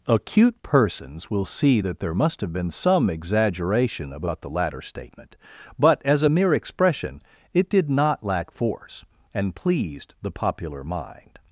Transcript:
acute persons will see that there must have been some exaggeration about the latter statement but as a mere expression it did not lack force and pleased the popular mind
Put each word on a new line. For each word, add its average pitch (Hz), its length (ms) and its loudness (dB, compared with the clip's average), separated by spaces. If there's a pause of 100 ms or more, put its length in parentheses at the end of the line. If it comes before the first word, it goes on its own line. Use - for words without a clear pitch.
acute 214 560 4
persons 92 640 0
will 101 160 -2
see 135 340 2
that 92 200 -4
there 85 140 -4
must 131 280 0
have 87 120 -4
been 87 180 -4
some 170 380 2
exaggeration 90 1040 0
about 82 280 -6
the 73 80 -10
latter 73 320 -4
statement - 540 -16 (420)
but 151 280 4
as 143 180 2
a 151 60 4
mere 175 260 4
expression 135 680 -2 (320)
it 185 160 2
did 175 200 2
not 143 340 2
lack 92 280 -2
force - 520 -6 (300)
and 98 220 -2
pleased 110 680 -2
the 95 100 -4
popular 78 520 -4
mind - 560 -10 (120)